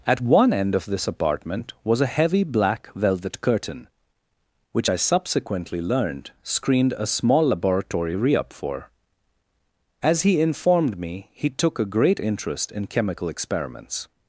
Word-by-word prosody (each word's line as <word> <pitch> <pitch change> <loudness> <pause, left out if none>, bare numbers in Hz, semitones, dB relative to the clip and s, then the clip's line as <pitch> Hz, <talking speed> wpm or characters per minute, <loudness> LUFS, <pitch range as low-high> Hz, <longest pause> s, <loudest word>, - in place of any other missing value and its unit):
At 125 0 +3
one 195 - +6
end 100 - 0
of 95 -3 0
this 100 -4 -3
apartment - - -3
was 115 +4 +2
a 140 - +3
heavy 165 +9 +2
black 110 - 0
velvet 95 -2 -1
curtain, 60 - -2 0.8
which - - +1
I - - +2
subsequently 90 -3 0
learned 85 - -2
screened 130 -1 +2
a 105 - -4
small 130 +8 +4
laboratory; 90 -3 -1
re 130 +9 +2
up - - -4
for, - - -8 1.1
as 160 +1 +4
he 190 -3 +4
informed 160 - +2
me, 90 +2 -9
he 150 - -2
took 155 +2 -1
a 110 - 0
great 110 - +2
interest 105 -1 -3
in 100 -1 -6
chemical 100 -7 -2
experiments. - - -4
110 Hz, 145 wpm, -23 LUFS, 95-150 Hz, 1.1 s, one